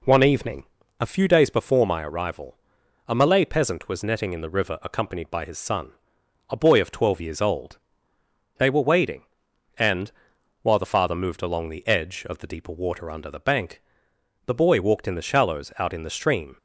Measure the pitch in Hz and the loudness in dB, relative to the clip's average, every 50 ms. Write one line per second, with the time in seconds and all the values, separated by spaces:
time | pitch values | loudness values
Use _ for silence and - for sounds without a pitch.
0 | _ 131 131 131 131 143 143 117 - 117 - 69 - _ _ _ _ _ _ _ | _ 6 6 6 8 6 4 2 -2 -8 -10 -10 -16 _ _ _ _ _ _ _
1 | 120 - - 185 190 180 180 160 147 - - - - - 135 127 113 95 85 80 | -6 -4 0 0 4 4 6 6 6 4 2 -4 0 2 4 4 4 2 0 -4
2 | 78 76 78 85 90 85 - - 73 64 _ _ _ _ _ _ _ _ _ _ | -4 -6 -6 -4 -4 -4 -6 -8 -14 -18 _ _ _ _ _ _ _ _ _ _
3 | _ - 117 120 135 160 190 196 175 - - 165 139 104 90 80 - - 95 85 | _ -4 2 2 4 4 4 4 2 2 0 -2 0 0 -4 -6 -6 -8 -8 -6
4 | - 104 113 107 107 95 87 82 80 82 87 98 95 - 80 - - - - - | -4 -4 -4 -2 -4 -6 -6 -6 -8 -4 -4 -4 -2 -2 -6 -10 -10 -8 -6 -6
5 | 110 - - 87 78 - - 85 78 82 80 - - - 110 92 73 - _ _ | -6 -4 -6 -10 -8 -6 -8 -8 -8 -8 -12 -14 -6 -4 -4 -4 -4 -10 _ _
6 | _ _ _ _ _ _ _ _ _ _ - 113 - 160 147 107 90 - - - | _ _ _ _ _ _ _ _ _ _ -6 4 6 6 6 6 4 0 -2 0
7 | 117 107 95 - 85 80 78 - 101 107 87 69 60 - - _ _ _ _ _ | 2 2 2 0 -4 -10 -4 -2 0 0 0 -2 -6 -14 -20 _ _ _ _ _
8 | _ _ _ _ _ _ _ _ _ _ _ _ 135 135 131 151 127 135 165 185 | _ _ _ _ _ _ _ _ _ _ _ _ 0 2 2 2 2 2 2 2
9 | 160 95 73 64 _ _ _ _ _ _ _ _ _ _ _ - 113 107 95 90 | 2 -2 -6 -12 _ _ _ _ _ _ _ _ _ _ _ 0 0 2 2 0
10 | 98 104 _ _ _ _ _ _ _ _ _ _ _ 113 107 101 92 - - 101 | -4 -8 _ _ _ _ _ _ _ _ _ _ _ 2 2 2 0 0 0 0
11 | 92 87 85 87 92 90 85 - 92 87 85 82 82 80 80 80 - - 107 87 | 2 2 0 -2 -2 -4 -4 -4 -6 -4 -4 -4 -4 -6 -10 -6 0 0 0 0
12 | 80 90 90 - - - 87 - - - 82 82 _ - 85 80 90 90 82 - | 0 -6 -12 -14 -10 -10 -10 -10 -10 -12 -12 -12 _ -12 -10 -6 -4 -4 -4 -6
13 | 87 80 78 78 - 73 71 73 _ 135 143 127 92 - - _ _ _ _ _ | -8 -12 -12 -12 -12 -12 -14 -6 _ 0 0 0 -2 -6 -12 _ _ _ _ _
14 | _ _ _ _ _ _ _ _ _ - 127 123 160 180 160 104 90 104 107 - | _ _ _ _ _ _ _ _ _ -6 0 2 2 4 4 2 4 2 0 0
15 | - 104 90 85 - - - 143 127 92 78 73 71 - - - 95 82 - 82 | 0 -6 -6 -6 -6 0 2 2 2 2 -2 -6 -8 -12 -6 -6 -4 -4 -4 -6
16 | 80 80 - - - 156 135 92 76 69 65 _ | -10 -10 -10 -4 -2 0 0 0 -4 -10 -18 _